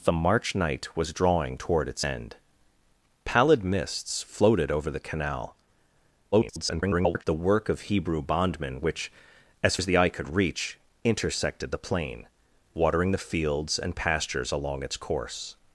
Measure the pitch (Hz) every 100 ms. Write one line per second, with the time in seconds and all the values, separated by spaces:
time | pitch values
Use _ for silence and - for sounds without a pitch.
0 | - 85 85 113 - 101 82 69 - -
1 | 80 - 90 87 67 71 - 82 65 -
2 | 71 62 57 - _ _ _ _ _ _
3 | _ _ - 117 143 147 92 95 67 -
4 | - - - - 104 104 69 76 76 71
5 | - 80 73 67 - _ _ _ _ _
6 | _ _ _ 104 - - - 82 92 87
7 | 90 - - 80 90 104 - 78 - 101
8 | 82 78 69 82 92 80 69 65 80 -
9 | - - - - _ _ 101 - 92 87
10 | 90 - 69 85 90 - - - _ _
11 | 117 104 82 - 76 - 71 - - 92
12 | 71 58 - _ _ _ _ - 80 82
13 | 92 92 - 85 76 73 78 - 87 -
14 | 85 78 - 73 62 76 71 69 67 -
15 | - 76 55 - - - _